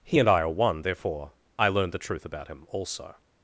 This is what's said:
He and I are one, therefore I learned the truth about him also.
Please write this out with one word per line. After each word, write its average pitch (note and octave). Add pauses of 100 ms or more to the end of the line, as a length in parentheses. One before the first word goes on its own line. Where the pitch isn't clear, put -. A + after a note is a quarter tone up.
He F3
and A2+
I F2+
are D#2+
one, E2+
therefore D#2 (240)
I G#2+
learned F#2+
the F#2
truth -
about D2
him D2+
also. - (280)